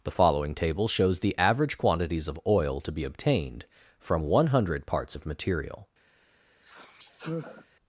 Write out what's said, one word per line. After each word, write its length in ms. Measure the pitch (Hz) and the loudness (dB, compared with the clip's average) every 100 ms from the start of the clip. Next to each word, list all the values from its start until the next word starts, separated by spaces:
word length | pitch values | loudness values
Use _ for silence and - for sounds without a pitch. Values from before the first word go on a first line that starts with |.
The 80 | - | -6
following 440 | - 87 73 73 | 4 4 4 -2
table 320 | 76 82 78 110 | -2 -2 0 -2
shows 320 | - 95 90 | 2 2 4
the 180 | 101 90 | 0 2
average 400 | 92 117 147 - | 2 2 -2 0
quantities 500 | 110 85 85 82 76 | 0 2 0 -2 -4
of 120 | 73 - | -6 0
oil 340 | 101 73 67 | 2 2 -2
to 100 | - | -6
be 120 | 76 | -6
obtained 640 | 67 - 151 120 69 60 - _ - _ | -6 -4 0 0 -2 -10 -16 _ -20 _
from 240 | - 82 | -2 -2
one 240 | 76 107 160 | 4 4 4
hundred 400 | 131 92 71 - | 2 2 -2 -2
parts 280 | 73 65 | -4 -2
of 120 | 76 | -10
material. 640 | 78 76 - 82 69 - - _ _ _ _ _ _ _ - - - - - _ 160 165 - - - _ | -8 -4 -2 -2 -4 -12 -18 _ _ _ _ _ _ _ -20 -20 -20 -20 -20 _ -8 -6 -8 -16 -20 _